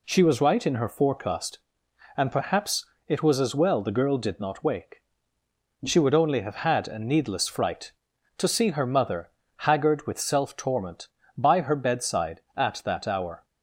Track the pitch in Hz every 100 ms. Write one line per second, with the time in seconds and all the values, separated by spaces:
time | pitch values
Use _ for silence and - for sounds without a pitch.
0 | - - 170 120 143 151 160 120 110 -
1 | 139 131 101 85 - - _ _ _ _
2 | - - 131 139 - 196 - - - _
3 | - 151 156 131 127 139 180 135 104 104
4 | 139 139 107 90 98 95 156 98 - -
5 | _ _ _ _ _ _ _ _ 131 175
6 | 139 151 160 131 98 - 165 135 - 110
7 | 113 156 139 92 - - 95 - - _
8 | _ _ _ - 185 - 226 147 123 135
9 | 120 87 - _ _ _ - 151 151 151
10 | - - - 143 139 - 131 127 92 85
11 | - _ _ - 135 180 131 147 127 123
12 | - 95 82 82 _ - 123 - - 90
13 | 110 98 87 82 _ _